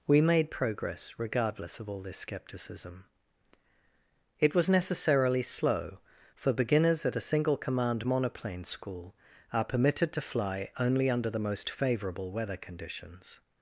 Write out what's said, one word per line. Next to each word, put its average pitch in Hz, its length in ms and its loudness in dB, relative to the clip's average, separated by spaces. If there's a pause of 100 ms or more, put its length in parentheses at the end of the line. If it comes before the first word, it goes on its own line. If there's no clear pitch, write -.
We 147 120 8
made 160 320 4
progress 101 640 -4
regardless 110 640 -2
of 104 80 -8
all 98 140 -6
this 95 160 -8
skepticism. 95 880 -10 (1300)
It 151 160 4
was 175 140 4
necessarily 135 720 4
slow, 98 560 -2 (360)
for - 180 2
beginners 151 520 4
at 120 120 0
a 110 40 0
single 151 360 2
command 120 480 0
monoplane 120 600 -2
school 90 520 -10 (360)
are 113 120 0
permitted 139 480 2
to 139 100 -4
fly 98 560 -2
only 131 320 2
under 120 200 0
the 110 100 -2
most 104 300 -4
favorable 98 600 -2
weather 101 280 -4
conditions. 85 840 -14 (220)